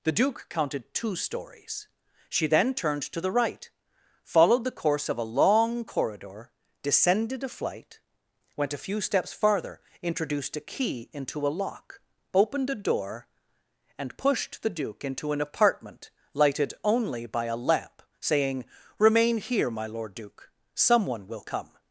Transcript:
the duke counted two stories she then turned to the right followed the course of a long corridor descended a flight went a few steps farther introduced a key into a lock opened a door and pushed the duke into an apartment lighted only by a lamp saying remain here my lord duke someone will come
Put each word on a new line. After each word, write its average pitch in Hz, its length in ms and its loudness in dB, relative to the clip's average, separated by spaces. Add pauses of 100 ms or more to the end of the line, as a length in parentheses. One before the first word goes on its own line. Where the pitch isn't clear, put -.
the 160 80 2
duke 220 380 0
counted 143 440 -4
two 214 220 -2
stories - 720 -8 (420)
she - 180 -2
then 180 260 4
turned 147 300 -2
to - 180 -6
the 185 100 -2
right 214 380 0 (540)
followed 196 400 6
the 247 140 -4
course 147 320 0
of 127 80 0
a 113 140 -4
long 220 540 4
corridor 107 720 -4 (300)
descended 214 600 0
a 269 60 -6
flight 104 500 -8 (580)
went 147 180 -4
a - 100 -12
few 208 160 -2
steps - 320 0
farther 165 480 0 (220)
introduced 147 540 -4
a 147 40 -4
key 147 520 -6
into 143 340 -4
a 143 60 2
lock - 480 -8 (320)
opened 247 380 2
a 269 60 -2
door 117 500 -2 (720)
and 135 180 -6
pushed - 460 -2
the 220 80 0
duke 147 340 -4
into 139 280 -4
an 147 80 -2
apartment 147 680 0 (240)
lighted 143 380 2 (120)
only 202 420 0
by 117 200 -2
a 117 100 -2
lamp 127 440 0 (200)
saying 135 440 -2 (360)
remain 226 380 6
here 190 340 0
my 110 160 -6
lord 110 260 -6
duke - 380 -14 (240)
someone 135 520 2
will 107 160 -8
come - 360 -8 (120)